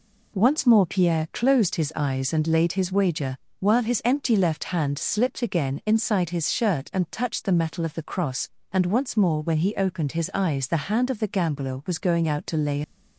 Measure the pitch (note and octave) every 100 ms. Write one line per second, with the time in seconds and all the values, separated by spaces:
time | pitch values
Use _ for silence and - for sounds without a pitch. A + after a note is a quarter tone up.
0 | _ _ _ G3 A#3 D4+ B3 A3 F3+ -
1 | F3 E3 D#3 - B3+ C4+ G3 - D3+ -
2 | C#3+ C3 C3+ D#3 D#3 D#3+ E3 G3 F3+ G3
3 | G3 D#3+ C3+ C3 - - G3 A#3 A3 A#3+
4 | A#3+ C#4 - G#3+ F3 D#3 - F3 C#3+ C#3+
5 | - - B3+ - A#3+ F3 C3+ C#3 - A3
6 | - G3+ F3 F3 - - A3+ D3 - F#3+
7 | F3 - A#3+ - - F3 D#3+ - E3 -
8 | - - D3 C3 - - _ F#3+ F3 A3
9 | C#4 A3+ F#3 D#3 D#3 D#3 F3+ G#3 F#3+ -
10 | C#3+ E3 E3 - F#3 C#3 C3+ D#3+ C#3+ A3
11 | B3 A3+ G#3 G3 E3 C#3+ C3+ C3 E3 E3+
12 | F3+ E3+ D#3+ D3 - D#3+ D3 C#3+ D3+ _
13 | _